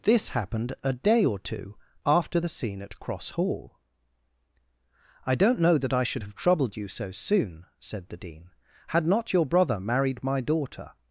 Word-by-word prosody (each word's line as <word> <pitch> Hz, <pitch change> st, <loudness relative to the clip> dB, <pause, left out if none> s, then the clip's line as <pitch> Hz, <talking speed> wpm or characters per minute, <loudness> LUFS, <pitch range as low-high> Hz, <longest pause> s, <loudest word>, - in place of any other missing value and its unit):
This 225 Hz, 0 st, +5 dB
happened 120 Hz, +2 st, -3 dB
a 135 Hz, 0 st, +1 dB
day 215 Hz, -, +4 dB
or 110 Hz, -, +2 dB
two 100 Hz, +1 st, -8 dB, 0.3 s
after 170 Hz, +3 st, +3 dB
the 170 Hz, 0 st, -1 dB
scene 105 Hz, -10 st, -3 dB
at 100 Hz, 0 st, -12 dB
Cross -, -, -3 dB
Hall. -, -, -3 dB, 1.5 s
"I 130 Hz, -, +2 dB
don't 210 Hz, -, +4 dB
know 170 Hz, 0 st, +6 dB
that 135 Hz, -2 st, -1 dB
I 125 Hz, 0 st, +3 dB
should 115 Hz, -, 0 dB
have 100 Hz, 0 st, -12 dB
troubled 145 Hz, -, +2 dB
you 105 Hz, -1 st, -5 dB
so 95 Hz, 0 st, -5 dB
soon," 95 Hz, -, -1 dB
said 95 Hz, -4 st, -5 dB
the -, -, -10 dB
Dean, 85 Hz, 0 st, -14 dB, 0.4 s
"had 165 Hz, -1 st, +2 dB
not 220 Hz, +5 st, +1 dB
your 175 Hz, -3 st, +4 dB
brother 155 Hz, -, +3 dB
married 130 Hz, +6 st, 0 dB
my 135 Hz, +1 st, 0 dB
daughter." 150 Hz, +1 st, -3 dB
130 Hz, 180 wpm, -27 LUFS, 100-170 Hz, 1.5 s, know